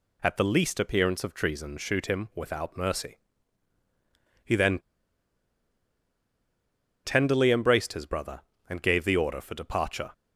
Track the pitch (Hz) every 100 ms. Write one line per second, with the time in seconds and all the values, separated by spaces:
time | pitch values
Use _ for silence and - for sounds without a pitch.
0 | _ _ 101 - 98 135 170 - - 98
1 | 92 92 101 - 90 76 76 73 - 98
2 | - 95 110 - 82 80 82 - 92 90
3 | - - _ _ _ _ _ _ _ _
4 | _ _ _ _ - 113 98 92 _ _
5 | _ _ _ _ _ _ _ _ _ _
6 | _ _ _ _ _ _ _ _ _ _
7 | - 131 135 131 127 120 117 117 - 80
8 | 71 78 71 69 _ _ _ 87 95 87
9 | 87 92 76 69 - - 80 92 78 -
10 | - - _